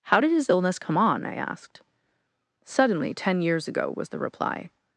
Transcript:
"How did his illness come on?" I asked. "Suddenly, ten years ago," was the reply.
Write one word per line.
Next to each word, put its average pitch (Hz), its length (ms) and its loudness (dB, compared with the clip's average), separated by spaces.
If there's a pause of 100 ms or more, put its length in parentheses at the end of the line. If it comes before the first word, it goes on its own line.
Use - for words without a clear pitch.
"How 196 180 4
did 311 120 4
his 320 180 2
illness 180 280 2
come 160 200 -2
on?" 190 300 2
I - 80 -6
asked. - 480 -10 (800)
"Suddenly, 220 500 0
ten 185 280 0
years 165 260 0
ago," 67 280 -4
was - 140 -8
the - 80 -10
reply. - 520 -6 (260)